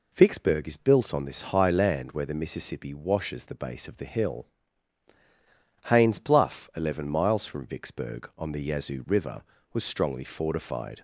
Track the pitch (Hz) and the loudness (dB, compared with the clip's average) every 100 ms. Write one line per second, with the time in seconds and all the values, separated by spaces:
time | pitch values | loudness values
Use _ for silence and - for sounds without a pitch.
0 | _ - 202 - - 76 73 - - 139 | _ 6 6 8 0 0 -2 -2 4 4
1 | - 71 69 - - 95 92 87 101 71 | 4 -4 -4 -8 -2 2 4 4 2 0
2 | 65 73 73 78 80 82 - 73 71 71 | -4 -6 -4 -4 -4 -4 -6 -6 -10 -8
3 | 80 101 - 65 - 64 65 60 - - | 0 0 0 -10 -12 -10 -8 -8 -12 -12
4 | 69 113 101 60 - _ _ _ _ _ | -6 -4 -4 -4 -14 _ _ _ _ _
5 | _ _ _ _ _ _ _ _ - 120 | _ _ _ _ _ _ _ _ 4 6
6 | 113 104 - 147 90 - - 80 80 73 | 6 2 4 4 4 -4 -14 -4 -4 -2
7 | 73 76 95 110 - - 64 65 - - | -2 0 2 0 -2 -10 -10 -10 -10 -8
8 | 60 57 - - 80 73 71 73 69 67 | -8 -8 -14 -10 -6 -4 -4 -4 -4 -8
9 | 62 101 73 55 - _ _ 120 - - | 0 0 0 -12 -18 _ _ -4 -2 0
10 | 78 65 69 - 78 78 - 62 53 55 | -2 -2 -10 -4 -4 -4 -6 -8 -8 -12